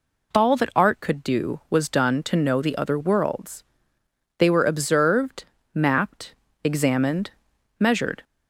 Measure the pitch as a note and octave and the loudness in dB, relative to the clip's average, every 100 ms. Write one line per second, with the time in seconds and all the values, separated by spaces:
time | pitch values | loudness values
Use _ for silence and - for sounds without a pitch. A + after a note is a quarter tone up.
0 | _ _ _ G#3+ A3+ C4 - - G3 - | _ _ _ 2 2 2 0 2 2 0
1 | - D3 C#3 B2 - - _ D#3+ D3+ C#3 | -6 -6 -2 -2 -2 -8 _ -2 0 0
2 | B2+ C3 - E3+ C#3+ C3 D3 - D3 D3 | 0 0 -2 0 0 0 -2 -4 -4 -2
3 | D#3+ G#3 D#3 - - - _ _ _ _ | 0 0 0 -4 -12 -20 _ _ _ _
4 | _ _ _ _ E3+ E3+ D3 D#3 D3 D3+ | _ _ _ _ 2 4 0 -2 0 2
5 | D#3 A3 C4+ - - _ _ D3+ D3+ C3+ | 2 0 -2 -10 -20 _ _ -2 0 0
6 | G3+ _ - _ _ _ D3+ D3 C#3+ B2+ | -2 _ -20 _ _ _ -4 0 0 0
7 | C3+ E3 G3+ _ _ _ _ _ A3 A3+ | 0 -2 -6 _ _ _ _ _ 0 0
8 | - - _ _ | -4 -8 _ _